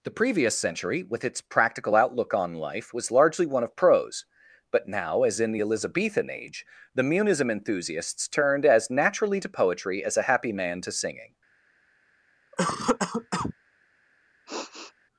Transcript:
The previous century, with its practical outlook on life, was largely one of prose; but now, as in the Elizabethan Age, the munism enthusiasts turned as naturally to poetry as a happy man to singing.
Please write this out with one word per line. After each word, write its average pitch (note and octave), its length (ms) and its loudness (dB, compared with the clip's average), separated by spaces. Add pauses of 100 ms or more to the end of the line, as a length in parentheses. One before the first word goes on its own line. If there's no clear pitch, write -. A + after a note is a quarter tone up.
The - 80 -8
previous G3 460 2
century, G#2 460 -4
with A2 200 -6
its B2 180 -4
practical A2+ 540 2
outlook A#2 380 4
on F2 240 0
life, D#2+ 380 -8
was A2+ 180 -6
largely D#3 340 4
one C3 180 0
of - 120 -8
prose; G2+ 480 4 (480)
but - 160 0
now, F#2+ 360 -2
as A2 180 0
in A2 100 0
the G#2+ 100 -2
Elizabethan G#2+ 720 -2
Age, - 340 -14 (300)
the C3 80 0
munism D#3 480 2
enthusiasts F#2 800 -6
turned C#3+ 360 0
as A#2+ 280 6
naturally C3 480 0
to F#2+ 80 -10
poetry F#2+ 560 -2
as G#2+ 120 -2
a G#2+ 140 0
happy B2 240 0
man F#2 300 -4
to G#2 100 -8
singing. - 440 -10 (3750)